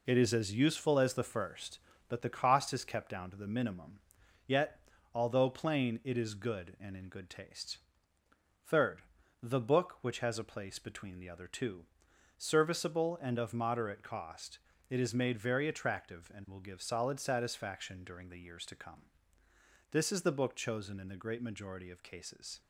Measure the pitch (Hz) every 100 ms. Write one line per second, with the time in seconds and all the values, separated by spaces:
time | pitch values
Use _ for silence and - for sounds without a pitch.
0 | - 123 117 117 101 107 151 156 160 143
1 | 131 - 120 117 90 - - - - -
2 | _ 120 123 - 127 139 - 127 - 113
3 | - 98 92 98 101 117 120 90 78 101
4 | _ - - - - 135 151 - - -
5 | _ 117 120 127 131 - 160 151 123 113
6 | 135 120 110 101 120 104 87 - 98 95
7 | 92 98 92 - 95 - - - _ _
8 | _ _ _ _ _ _ - 160 117 85
9 | - _ _ _ 117 135 113 156 180 -
10 | 127 - 120 110 107 - 98 - - -
11 | 101 90 90 85 90 - 123 90 85 _
12 | _ _ _ _ - 156 156 165 170 160
13 | 165 175 131 120 117 120 117 120 110 101
14 | - 110 82 82 - - _ _ _ 127
15 | 123 120 123 113 117 127 151 156 127 98
16 | - 87 82 104 95 95 95 92 - 117
17 | 123 139 - 123 120 - 104 95 - 92
18 | 90 90 90 87 87 85 - 82 - 80
19 | - _ _ _ _ _ _ - _ 151
20 | 156 196 175 143 127 - - 110 101 98
21 | 95 95 110 117 120 101 98 92 90 90
22 | - 87 - - - -